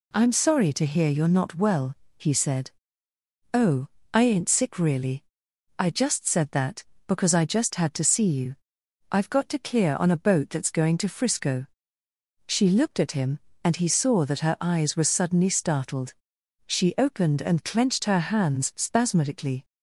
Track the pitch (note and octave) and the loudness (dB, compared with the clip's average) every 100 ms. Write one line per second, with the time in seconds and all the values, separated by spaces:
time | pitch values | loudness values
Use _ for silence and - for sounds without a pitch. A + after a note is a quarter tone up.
0 | _ G#3 A#3+ A3+ D#4+ D4+ F3 - D3+ D#3 | _ 2 2 4 2 4 2 2 0 2
1 | D#3 C#3+ E3 F#3 - D#3+ G#3+ E3 C3 - | 2 2 4 2 0 0 0 0 -2 -8
2 | - _ D#3 C3+ - C3 C3+ _ _ _ | -20 _ -2 0 0 -4 -6 _ _ _
3 | _ _ _ _ _ B3 A3 C3+ C#3 _ | _ _ _ _ _ 2 2 0 -4 _
4 | _ A3 B3 G3+ - - B3+ - E3 C3 | _ 2 4 2 0 -2 -2 0 0 0
5 | C3 C3+ _ _ _ _ _ - F#3 - | -4 -6 _ _ _ _ _ -2 -2 0
6 | C#4 - - F3+ D3 C#3 C3+ - - - | -2 -2 -2 -2 0 -2 -4 -6 -20 -20
7 | - F#3 F3+ E3+ D#3+ A3 A#3 - D#3+ - | -6 0 2 2 2 0 -2 -2 -2 0
8 | D#3+ - G#3 C3+ B2+ C#3 _ _ _ _ | -2 2 0 0 -4 -10 _ _ _ _
9 | _ G3 - C4+ C4+ D4 - A#3+ F3 C3+ | _ -2 0 -2 -2 -8 -2 0 2 2
10 | F3+ E3 G#3+ F3 C3+ E3 - - D#3+ E3 | 0 2 2 2 0 -4 -4 0 0 0
11 | F#3+ - B3 - D3 B2+ C3+ _ _ _ | -2 -4 -4 -2 -4 -4 -8 _ _ _
12 | _ _ _ _ - - F#3+ G3+ D#4 - | _ _ _ _ -10 0 2 4 0 -2
13 | D3+ C#3 C3 D3 - - F3 E3 F3 - | -2 -2 -4 -4 -10 -4 -2 0 0 0
14 | C4 A3 C#3 C#3+ D#3+ - F3 E3+ D3+ - | 0 0 0 0 -2 -2 -2 0 -2 0
15 | D#3 - F3 F3 F#3 - - C#3+ C3 C3+ | -2 0 0 2 2 0 -2 -2 -4 -6
16 | B2+ _ _ _ _ _ _ - F3+ - | -8 _ _ _ _ _ _ 0 0 2
17 | C#4 - E3+ C#3+ F3+ E3+ - A3 B3+ - | -2 0 0 0 0 -2 0 -2 0 -2
18 | - F#3 D#3 A3 E3+ C3 C3+ - - A#3 | 0 0 0 0 0 -2 -4 -6 -2 0
19 | A#3+ F3 C#3+ - C#3 C3 _ _ | 2 0 0 -4 -6 -6 _ _